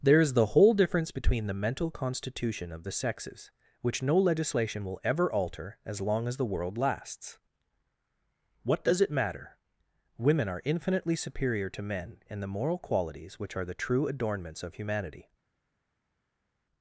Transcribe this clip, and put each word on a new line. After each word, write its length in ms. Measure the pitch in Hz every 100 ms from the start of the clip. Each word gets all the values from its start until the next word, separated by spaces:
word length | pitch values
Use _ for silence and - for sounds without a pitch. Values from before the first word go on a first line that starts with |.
There 180 | 135 156
is 120 | 151
the 140 | 123 107
whole 260 | 151 208
difference 380 | 208 180 175 160
between 340 | - - 117
the 80 | 104
mental 380 | 98 104 131 165
constitution 800 | - 131 127 127 - 120 104 87
of 120 | 82
the 80 | 95
sexes, 600 | - 123 - - - - _ _ _
which 200 | 120 -
no 160 | 135 170
legislation 680 | 185 160 156 131 113 104
will 160 | 98 98
ever 280 | 110 151 180
alter 460 | 107 87 - 90 -
as 160 | - 101
long 260 | 98 110 120
as 100 | 127
the 80 |
world 300 | 120 90 87
lasts! 640 | 107 135 101 - - - - _ _ _ _ _ _ _ _ _ _ _ _
What 200 | 113 156
does 180 | - 180
it 100 | 196
matter? 480 | 147 104 87 - _ _ _ _ _ _ -
Women 320 | 123 160 101
are 140 | 90
infinitely 500 | - 165 - 185 -
superior 540 | 165 - - 131 110 95
to 140 | -
men 340 | 104 98 85 87 _
in 80 | 104
the 80 | 98
moral 320 | 98 139 175
qualities 580 | - 101 82 73 85 -
which 180 | 101
are 100 | 95
the 100 | 90
true 320 | 90 - 127 151
adornments 560 | 135 110 101 85 78
of 100 | 87
humanity. 560 | - 104 107 90 - - _ _ _ _ _ _ _ _ _ _ _ _ _ _ _